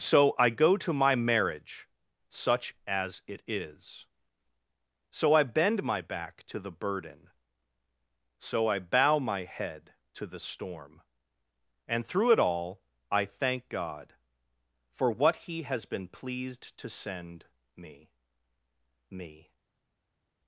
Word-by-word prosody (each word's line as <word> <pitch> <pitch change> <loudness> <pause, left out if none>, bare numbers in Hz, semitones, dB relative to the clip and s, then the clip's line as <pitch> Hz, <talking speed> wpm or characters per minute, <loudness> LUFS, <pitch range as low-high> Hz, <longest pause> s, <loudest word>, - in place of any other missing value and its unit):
So 145 -1 +6
I 125 -1 +8
go 155 - +5
to 170 - -2
my 135 -1 +5
marriage, 120 -2 0 0.4
such - - 0
as 95 -1 -2
it - - -11
is, 75 -1 -8 1.0
so 150 - +4
I 155 - +8
bend 170 - +2
my - - -1
back - - -8
to - - -8
the 100 0 -10
burden, 85 -4 -7 1.1
so 115 0 0
I 100 -2 +1
bow 130 - +4
my 100 -9 -2
head - - -9 0.2
to - - -7
the - - -12
storm, 80 -4 -9 0.8
and 115 0 0
through 200 - +3
it 230 - +7
all 85 +2 0 0.3
I 100 -1 +3
thank 130 +4 -2
God - - -7 0.7
for 120 - +1
what 150 +9 +2
He 165 -1 -6
has 130 -5 -4
been 95 - -6
pleased 125 +4 -8
to - - -9
send 85 -4 -6 0.3
me 75 -3 -18 1.0
me. 80 -1 -14
115 Hz, 125 wpm, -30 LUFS, 90-140 Hz, 1.1 s, I